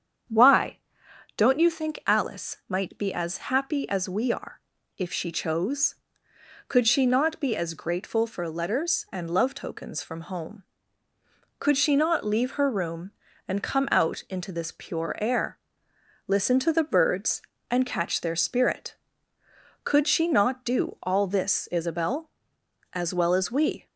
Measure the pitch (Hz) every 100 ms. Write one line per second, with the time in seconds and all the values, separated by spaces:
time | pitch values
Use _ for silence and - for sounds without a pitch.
0 | _ _ _ 220 262 214 - - _ _
1 | - - - - 220 269 339 - 311 302
2 | - 214 - - - - _ 190 196 -
3 | 202 170 170 - - 262 269 285 269 196
4 | 185 185 247 202 - - _ _ _ -
5 | 180 - 165 160 170 160 196 277 - -
6 | _ _ _ _ - - _ 254 226 -
7 | 254 254 320 - 269 226 165 165 - 175
8 | - 220 226 - 170 160 170 240 339 -
9 | - 185 170 175 262 - - - - 156
10 | - 165 165 180 160 - _ _ _ _
11 | _ _ _ _ _ _ - 277 - 285
12 | 320 339 214 214 254 - 277 214 170 165
13 | 185 _ _ _ - 196 - 269 269 -
14 | 165 - - 185 175 170 165 - - 165
15 | 165 - 220 247 - - _ _ _ _
16 | _ _ - 196 - 254 294 311 302 185
17 | 165 190 - - _ _ _ 254 254 202
18 | 170 - 165 165 - 247 233 - - -
19 | _ _ _ _ _ - - _ - 285
20 | 311 - 339 247 220 254 - 247 - -
21 | - 190 196 196 - - - 175 165 165
22 | 170 285 320 _ _ _ _ _ _ 180
23 | 175 180 170 180 185 254 311 - _